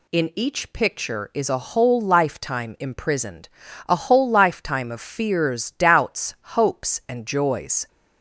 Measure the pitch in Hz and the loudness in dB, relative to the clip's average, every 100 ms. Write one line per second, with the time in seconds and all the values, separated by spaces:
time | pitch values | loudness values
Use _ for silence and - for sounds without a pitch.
0 | _ 170 165 - 254 - - - - - | _ -2 -2 -4 -6 -6 -12 -2 -4 -2
1 | - 110 101 143 139 131 - 226 247 240 | -8 -8 -6 -6 -4 -4 -4 2 2 2
2 | 202 175 156 - - 123 117 - 135 120 | 4 4 2 -4 -8 -8 -8 -10 -10 -6
3 | - 143 104 85 - _ - - - - | -4 -2 -4 -12 -20 _ -20 -18 -2 -2
4 | - 254 254 220 190 - - 135 120 117 | 4 4 4 4 4 2 -6 -6 -6 -10
5 | - - 220 180 147 120 - _ 170 165 | -12 -6 -2 0 0 -2 -8 _ 6 6
6 | 127 - - - - - 214 - - - | 4 -6 -12 -12 -6 2 2 0 -8 -8
7 | - 123 113 143 143 113 80 - - _ | -10 -12 -6 -2 0 -2 -4 -8 -8 _
8 | _ _ | _ _